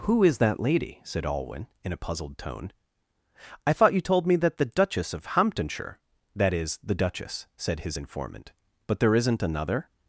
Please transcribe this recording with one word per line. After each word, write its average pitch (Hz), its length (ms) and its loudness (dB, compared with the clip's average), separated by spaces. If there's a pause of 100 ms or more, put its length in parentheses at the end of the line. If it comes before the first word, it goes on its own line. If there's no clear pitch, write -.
'Who 220 180 4
is 160 160 4
that 107 200 4
lady?' 143 440 -2
said - 240 -6
Alwyn, 71 400 -6 (160)
in 90 100 -6
a - 40 -8
puzzled 78 420 -8
tone. 64 320 -10 (960)
'I 156 60 2
thought 202 200 4
you 185 80 2
told 180 240 2
me 180 120 4
that 165 200 0
the 139 80 2
Duchess 127 480 0
of 87 140 -12
Hamptonshire' - 720 -2 (360)
'That 98 200 4
is 80 280 -4
the 92 120 -2
Duchess,' - 500 -4 (100)
said - 260 -4
his 73 180 -6
informant. 69 540 -10 (360)
'But 104 120 -2
there 110 140 4
isn't 117 280 2
another?' 82 480 -2 (180)